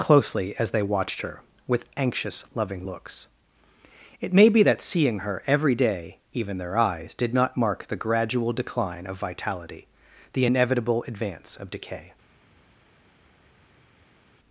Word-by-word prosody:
Closely 135 -10 +4
as 115 - -1
they 110 - +2
watched 100 -2 -1
her, - - -8 0.3
with 120 -1 0
anxious 130 -4 -2
loving 95 -3 -4
looks, 95 - -8 0.9
it - - -4
may 205 +4 +10
be 225 -1 +7
that 210 - +6
seeing 140 - +2
her 100 -2 -5
every 145 -1 +4
day 105 -10 -1
even 100 -6 -4
their 90 +4 -4
eyes 90 -9 0
did 120 0 -1
not 130 0 +2
mark 110 -5 0
the - - -4
gradual 115 +1 0
decline 95 -7 -4
of 95 0 -7
vitality, 90 -2 -6 0.5
the 130 -1 +2
inevitable 120 -1 +2
advance 105 - -6
of - - -13
decay. - - -10
115 Hz, 135 wpm, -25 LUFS, 95-125 Hz, 0.9 s, may